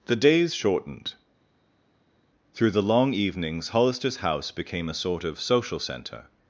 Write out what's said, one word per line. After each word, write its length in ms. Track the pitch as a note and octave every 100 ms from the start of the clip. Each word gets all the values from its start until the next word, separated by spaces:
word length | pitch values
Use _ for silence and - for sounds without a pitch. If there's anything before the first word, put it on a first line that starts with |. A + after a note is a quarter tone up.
The 100 | -
days 400 | A#2 C#3 E3 E3+
shortened. 600 | - G#2+ F2+ C#2+ B1+ - - _ _ _ _ _ _ _ _ _ _ _ _ _
Through 160 | - A2+
the 120 | G2
long 300 | G2+ A#2 C3+
evenings 580 | G#2 G2+ E2+ D#2+ E2 -
Hollister's 480 | A#2 B2 B2+ C3 -
house 320 | F2+ D2+ -
became 380 | - D#2+ F2+ E2
a 60 |
sort 300 | D#2+ F#2 E2+
of 160 | E2 D2+
social 380 | - B2 A#2 -
center. 460 | - B1+ - A#1 - _